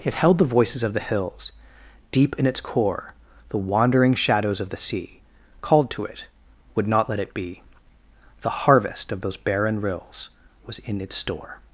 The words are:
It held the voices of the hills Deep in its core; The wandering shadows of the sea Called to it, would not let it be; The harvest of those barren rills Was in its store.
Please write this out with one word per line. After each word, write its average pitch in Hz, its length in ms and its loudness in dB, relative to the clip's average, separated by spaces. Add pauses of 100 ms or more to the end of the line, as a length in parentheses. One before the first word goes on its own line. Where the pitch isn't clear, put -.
It 139 120 -2
held 170 240 6
the 180 60 6
voices 120 360 2
of 107 120 -2
the 107 60 0
hills - 520 -4 (600)
Deep 135 280 4
in 135 80 2
its 127 120 0
core; - 540 -2 (360)
The - 80 -4
wandering 123 580 4
shadows 104 440 0
of 95 100 -6
the - 80 -6
sea - 440 -4 (380)
Called 151 300 2
to 104 160 -6
it, - 200 -14 (480)
would 104 140 0
not 110 200 2
let 104 120 -4
it - 140 -6
be; 90 280 -8 (760)
The - 100 -2
harvest - 600 0
of 95 80 -6
those 95 160 -6
barren 104 440 -2
rills - 500 -6 (360)
Was - 140 -8
in 101 200 -6
its 95 160 -6
store. - 440 -6 (140)